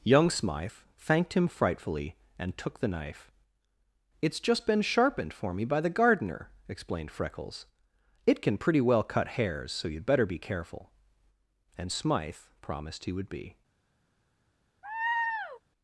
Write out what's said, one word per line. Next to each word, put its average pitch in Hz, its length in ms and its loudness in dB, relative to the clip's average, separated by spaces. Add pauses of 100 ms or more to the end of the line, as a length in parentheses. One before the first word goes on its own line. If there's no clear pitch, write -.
Young 147 260 6
Smythe 82 440 -4 (240)
thanked 165 360 2
him 175 140 4
frightfully, 82 680 -2 (240)
and 90 180 -6
took - 220 -8
the - 80 -2
knife. 76 440 -8 (880)
"It's 160 180 -2
just - 260 0
been 214 160 2
sharpened 233 520 2
for 92 200 -4
me 98 100 -2
by 143 160 0
the 165 100 0
gardener," 185 640 2 (160)
explained 85 440 -6
Freckles. - 560 -8 (580)
"It 269 160 4
can 107 160 2
pretty 160 240 4
well 117 220 4
cut - 240 0
hairs, 78 440 -2
so - 160 -6
you'd 80 180 -6
better 135 200 4
be 92 140 -6
careful." - 520 -8 (840)
And 90 140 -8
Smythe 104 440 -2 (260)
promised 76 440 -10
he - 60 -4
would 95 180 -6
be. - 280 -12 (2250)